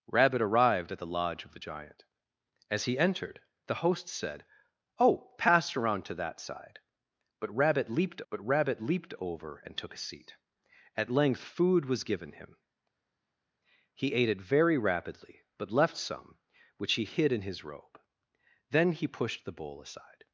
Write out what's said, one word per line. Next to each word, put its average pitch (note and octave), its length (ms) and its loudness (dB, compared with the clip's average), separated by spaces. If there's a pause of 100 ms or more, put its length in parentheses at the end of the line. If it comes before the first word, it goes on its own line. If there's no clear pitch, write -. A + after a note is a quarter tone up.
Rabbit B2+ 340 4
arrived G#2+ 500 4
at F#2+ 80 -8
the E2+ 80 -8
lodge E2+ 380 -2
of - 80 -20
the - 60 -18
Giant. D2+ 460 -14 (640)
As G#2+ 160 -2
he B2 120 -2
entered, E3+ 440 0 (260)
the A2+ 180 -2
host F3 220 0
said, - 380 -8 (520)
"Oh! - 400 4
Pass E3+ 380 2
around A2 300 0
to F#2+ 100 -8
that E2 240 -6
side." - 400 -14 (600)
But G#2 160 -6
Rabbit C#3 340 2
leaped E3+ 400 0
but G2+ 160 -8
Rabbit C3+ 340 2
leaped D3+ 380 -2
over D#2+ 460 -6
and - 120 -12
took - 160 -10
a - 100 -12
seat. - 320 -16 (600)
At G#2+ 140 -4
length C3 320 4
food F3 440 2
was B2+ 180 -2
given E2 300 -4
him. - 240 -18 (1400)
He C3+ 200 -2
ate B2 160 4
it F#2+ 120 -2
very D3 360 4
rapidly F2+ 640 -4 (160)
but F#2+ 140 -6
left C#3+ 240 2
some - 400 -10 (420)
which - 180 -2
he A2+ 100 -2
hid D3+ 260 0
in A2+ 100 0
his F#2+ 220 -8
robe. D2 340 -16 (760)
Then E3+ 200 4
he D#3 160 -4
pushed - 380 -4
the F#2+ 80 -8
bowl D2 280 -10
aside. - 420 -18 (100)